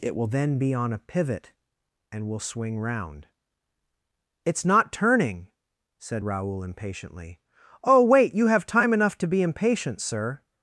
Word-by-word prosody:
It - - -5
will 115 +1 -3
then 140 +4 -1
be 135 +1 0
on 120 -2 -2
a 110 - -7
pivot 140 - -5 0.6
and 110 0 -9
will 110 0 -6
swing 110 0 -7
round." 95 -10 -7 1.2
"It's 170 +1 -2
not 210 +5 +4
turning!" 125 - +1 0.5
said 110 -3 -8
Raoul 95 -1 -6
impatiently. 90 -3 -13 0.4
"Oh, 255 0 +7
wait! 260 +1 +6
You 225 +3 +2
have 220 -5 +3
time 235 +1 +3
enough 210 -2 +2
to 185 - -2
be 190 +2 +1
impatient, 180 - -2
sir! 115 +5 -5
120 Hz, 150 wpm, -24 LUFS, -, 1.2 s, Oh